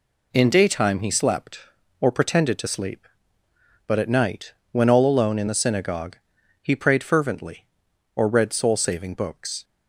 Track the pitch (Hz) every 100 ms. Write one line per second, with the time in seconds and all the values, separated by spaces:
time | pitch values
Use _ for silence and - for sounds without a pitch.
0 | _ _ _ 127 123 175 196 - 104 95
1 | 104 - 131 95 - - - _ _ _
2 | 131 - 143 170 147 104 - - 98 101
3 | _ _ _ _ _ _ _ _ - 107
4 | 104 127 107 - - _ _ 120 117 123
5 | 135 135 107 107 104 107 127 104 92 85
6 | 85 - _ _ _ _ - 135 147 135
7 | - 160 139 98 85 85 _ _ _ _
8 | _ - 110 117 110 - 120 110 - 85
9 | 92 90 95 - - - - _